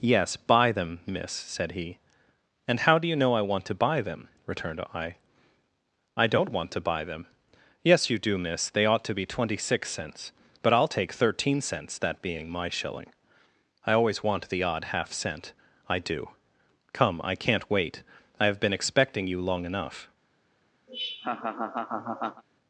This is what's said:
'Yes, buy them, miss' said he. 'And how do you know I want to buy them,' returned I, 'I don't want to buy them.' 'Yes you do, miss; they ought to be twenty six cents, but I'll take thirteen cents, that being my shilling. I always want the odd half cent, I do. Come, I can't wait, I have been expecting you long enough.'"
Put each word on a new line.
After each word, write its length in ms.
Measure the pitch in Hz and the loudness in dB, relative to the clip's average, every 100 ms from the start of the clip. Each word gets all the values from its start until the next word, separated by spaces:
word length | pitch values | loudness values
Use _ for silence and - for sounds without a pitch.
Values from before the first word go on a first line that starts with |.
'Yes, 340 | 120 113 87 | 4 4 2
buy 360 | - - 117 120 | -4 4 6 6
them, 300 | 101 85 87 98 | 2 -2 -6 -6
miss' 260 | 90 85 | -6 -6
said 400 | - - - 85 | -10 -10 -6 -4
he. 260 | 90 85 90 _ _ _ _ _ _ - | -4 -8 -10 _ _ _ _ _ _ -4
'And 140 | 120 | 2
how 180 | - 160 | 4 4
do 80 | 170 | 4
you 100 | 156 | 2
know 180 | 131 | 4
I 80 | 117 | 4
want 240 | 101 98 - | 2 0 -2
to 80 | |
buy 260 | 98 123 156 | 0 2 2
them,' 300 | 98 78 - _ - | -2 -8 -14 _ -8
returned 340 | 90 87 80 | -6 -6 -6
I, 360 | 90 85 82 92 _ _ _ _ _ _ _ _ _ - | -8 -6 -8 -10 _ _ _ _ _ _ _ _ _ 0
'I 120 | 113 | 4
don't 240 | 120 185 | 4 2
want 200 | 104 82 | -2 -4
to 80 | - | -4
buy 240 | 87 80 | -2 -2
them.' 240 | 82 80 - _ _ _ _ _ | -4 -8 -12 _ _ _ _ _
'Yes 280 | 165 170 - | 6 6 6
you 80 | 110 | 0
do, 200 | 110 95 | 2 0
miss; 320 | 87 85 - | -2 -4 -2
they 160 | 104 107 | 2 4
ought 180 | 110 | 4
to 100 | - | 0
be 120 | 98 92 | -4 -4
twenty 320 | - 113 101 | -2 -2 -2
six 320 | - 117 - | 0 -2 -2
cents, 420 | - 76 - - _ _ _ | -8 -10 -12 -18 _ _ _
but 100 | 117 | 4
I'll 160 | 117 156 | 6 4
take 240 | - 90 | 0 -4
thirteen 480 | - 113 - 143 143 | 2 0 2 0 0
cents, 380 | - 80 73 - | -2 -8 -8 -4
that 240 | 87 - | -4 -4
being 280 | 95 82 80 | -6 -6 -6
my 200 | 87 87 | -4 -4
shilling. 420 | - - - - _ _ _ _ _ _ _ | -4 -6 -8 -12 _ _ _ _ _ _ _
I 80 | - | 2
always 320 | 110 117 98 | 4 4 0
want 240 | 107 98 - | -2 -2 -2
the 160 | 90 | -2
odd 220 | 90 80 - | 0 -2 -4
half 260 | 90 80 | -4 -4
cent, 400 | - 101 71 - _ _ _ - | -6 -6 -6 -12 _ _ _ -4
I 80 | 92 | -4
do. 320 | - 76 - _ _ _ _ _ _ | -2 -6 -6 _ _ _ _ _ _
Come, 260 | - 117 85 | 2 2 2
I 140 | 90 95 | -4 -2
can't 340 | - 104 - | 0 0 2
wait, 320 | 101 82 - - - _ _ | 0 0 -6 -20 -20 _ _
I 60 | 104 | 2
have 140 | 101 | 4
been 140 | 104 | 0
expecting 540 | 98 - - 135 107 92 | 0 2 2 2 0 -2
you 140 | 90 | -2
long 240 | 92 90 87 | 0 -2 -2
enough.'" 440 | 98 76 - - _ _ _ _ _ _ _ _ - - - 131 113 113 107 110 120 110 110 117 110 113 - _ _ | -4 -6 -10 -18 _ _ _ _ _ _ _ _ -10 -8 -6 -6 -4 -6 -6 -6 -6 -6 -8 -8 -6 -6 -8 _ _